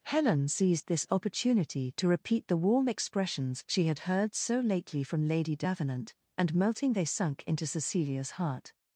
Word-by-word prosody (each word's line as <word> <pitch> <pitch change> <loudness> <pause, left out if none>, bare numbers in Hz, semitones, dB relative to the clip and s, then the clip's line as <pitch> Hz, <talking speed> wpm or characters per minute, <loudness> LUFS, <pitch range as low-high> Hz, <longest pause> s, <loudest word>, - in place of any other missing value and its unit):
Helen 240 - +2
seized 175 +1 +2
this 165 -4 0
opportunity 190 - +1
to 185 - +1
repeat 225 +6 +1
the 175 - +2
warm 235 +10 +4
expressions 145 - -2
she 185 -4 +2
had 155 -3 0
heard 195 +5 0
so 240 +2 +1
lately 185 - -1
from 155 +2 -1
Lady 160 -1 0
Davenant, 145 -8 -3 0.2
and 175 -2 +1
melting 225 +8 +2
they 190 -6 0
sunk 150 -2 -2
into 160 -1 -2
Cecilia's 140 -3 -2
heart. 165 -8 -5
175 Hz, 160 wpm, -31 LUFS, 150-200 Hz, 0.2 s, warm